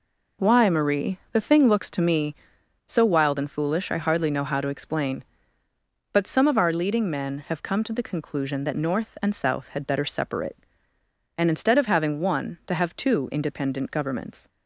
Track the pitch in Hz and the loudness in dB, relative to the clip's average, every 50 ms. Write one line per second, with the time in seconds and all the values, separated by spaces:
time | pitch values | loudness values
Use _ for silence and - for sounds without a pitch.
0 | _ _ _ _ _ _ _ _ 190 202 233 247 233 196 165 156 151 147 143 143 | _ _ _ _ _ _ _ _ 2 4 6 6 6 4 4 2 2 0 0 0
1 | - - 190 - _ _ _ 220 - - 302 302 277 233 208 208 - - - - | -2 -4 -6 -6 _ _ _ -2 4 4 6 6 6 6 4 2 0 -4 -2 0
2 | 170 170 165 156 151 151 147 _ _ _ _ _ _ _ _ _ _ - - 240 | 2 2 2 2 0 -2 -6 _ _ _ _ _ _ _ _ _ _ -2 2 2
3 | 233 214 175 160 151 147 143 - 139 147 - - 147 143 151 180 190 - - 170 | 4 4 4 4 4 2 2 -2 -4 -4 -4 -4 -2 0 0 -2 -2 -2 -4 -2
4 | 151 160 160 170 165 151 147 143 143 135 147 139 139 139 143 - - _ 160 156 | 0 0 0 2 0 0 0 -2 -2 -2 -2 -2 -2 -4 -6 -6 -8 _ -4 -2
5 | 143 135 131 143 - _ _ _ _ _ _ _ _ _ _ _ _ _ _ _ | -2 -2 -4 -6 -10 _ _ _ _ _ _ _ _ _ _ _ _ _ _ _
6 | _ _ - 202 190 - - 262 269 302 269 226 180 170 165 170 180 196 208 233 | _ _ 0 0 0 2 0 2 2 4 4 2 2 2 0 0 -2 0 0 -2
7 | 220 185 151 139 139 139 139 143 - - 165 - - - 196 208 220 - 226 247 | -2 -2 -2 -4 -4 -4 -6 -8 -6 -6 -6 -6 -4 -4 -2 -2 -2 -2 -4 -6
8 | 233 - - 160 - - - 143 135 139 147 135 139 147 139 147 151 165 180 220 | -6 -4 -6 -8 -6 -6 -6 -6 -4 -4 -4 -4 -4 -4 -2 -2 -2 0 -2 -2
9 | 220 - - - - 202 208 - - 131 127 135 - - - 156 147 - 139 143 | -4 -6 -8 -4 -4 -4 -2 0 -2 -2 -2 -2 -6 -8 -8 -8 -4 -2 -2 -2
10 | 143 - - - - _ - 90 80 80 - _ _ _ _ _ _ _ _ _ | -2 -4 -4 -4 -4 _ -4 -4 -4 -6 -8 _ _ _ _ _ _ _ _ _
11 | _ _ _ _ _ _ _ - 170 165 160 - - 214 240 285 262 208 196 165 | _ _ _ _ _ _ _ -2 0 0 0 0 2 2 2 2 2 2 2 2
12 | 156 151 147 147 170 190 160 135 123 117 170 - _ - 180 156 175 170 - - | 2 0 -2 -2 -2 -2 -2 -2 -4 -6 -12 -14 _ -6 -2 -2 -2 -4 -4 -4
13 | - 269 247 156 131 - - 151 147 147 - - 139 135 131 135 135 - - 156 | 0 0 0 0 -2 -2 -4 -4 -4 -4 -4 -2 -4 -4 -2 -4 -6 -4 -4 -4
14 | 143 139 131 107 - - - - - _ _ _ _ | -4 -2 -4 -6 -8 -10 -14 -16 -20 _ _ _ _